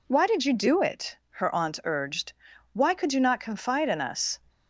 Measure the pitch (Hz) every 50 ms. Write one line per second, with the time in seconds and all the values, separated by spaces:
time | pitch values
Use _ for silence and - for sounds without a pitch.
0 | _ _ 254 285 349 403 453 339 247 277 254 208 202 233 302 392 - - - -
1 | - - - _ _ _ _ - 185 170 - 175 165 156 156 - - 165 156 143
2 | 139 139 151 - - - - _ - - - - _ _ _ 202 269 320 370 370
3 | 370 302 262 269 262 254 247 - - 226 214 - - 247 254 285 311 262 175 156
4 | 135 - - - - - - - _ _ _ _ _